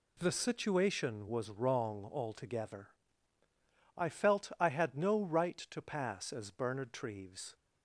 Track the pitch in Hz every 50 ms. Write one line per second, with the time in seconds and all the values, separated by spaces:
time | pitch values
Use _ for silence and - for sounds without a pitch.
0 | _ _ _ - 165 175 - - - 247 233 - - 220 190 180 190 202 - -
1 | - 131 110 104 104 101 117 117 104 110 101 98 123 131 131 123 113 110 107 101
2 | 98 - - 147 120 110 107 - - 101 120 113 107 - - 98 98 - _ _
3 | _ _ _ _ _ _ _ _ _ _ _ _ _ _ _ _ _ _ _ -
4 | 175 165 - - - 208 202 202 - - - _ 180 165 127 156 165 147 131 139
5 | 170 196 214 214 208 175 156 165 170 175 - - - _ - 160 - - - 151
6 | 131 117 98 98 - - 156 123 104 98 - - 131 123 127 135 135 117 - -
7 | - 117 104 98 95 92 95 - - - - _ _ _ _ _